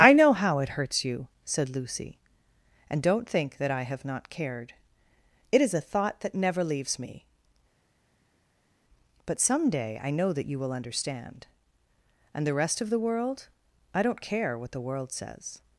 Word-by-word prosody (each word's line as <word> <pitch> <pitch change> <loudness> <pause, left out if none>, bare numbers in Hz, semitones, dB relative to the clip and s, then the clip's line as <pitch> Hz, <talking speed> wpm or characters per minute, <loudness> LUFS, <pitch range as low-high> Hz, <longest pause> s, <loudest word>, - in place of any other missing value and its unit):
"I 255 +3 +15
know 295 -1 +10
how 200 - +2
it 135 -1 -2
hurts 135 -1 +1
you," 125 0 -4 0.2
said 150 -4 0
Lucy, 130 -2 -6 0.7
"and 150 0 -2
don't 205 +7 +3
think 155 - -1
that 140 0 -1
I 130 -1 -1
have 135 +1 -7
not 135 -2 -7
cared. 125 -8 -7 0.8
It 250 +4 +8
is 260 -11 +3
a 155 - -2
thought 205 0 -1
that 200 - -4
never 185 -1 +1
leaves 140 -5 -1
me! 125 -1 -13 2.0
But - - -3
some 280 +4 +5
day 110 - -2
I 135 - -3
know 180 +6 +1
that 140 -5 -4
you 140 -1 -4
will 135 -1 -3
understand; 125 +1 -5 0.9
and 150 +1 -3
the 145 - +2
rest 150 +7 +1
of 235 - -3
the 235 +1 +2
world 230 +4 -2 0.4
I - - +3
don't 240 -1 -1
care 215 - -2
what 120 +1 -11
the 130 - -6
world 130 +1 -6
says." - - -9
145 Hz, 175 wpm, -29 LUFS, 130-205 Hz, 2.0 s, I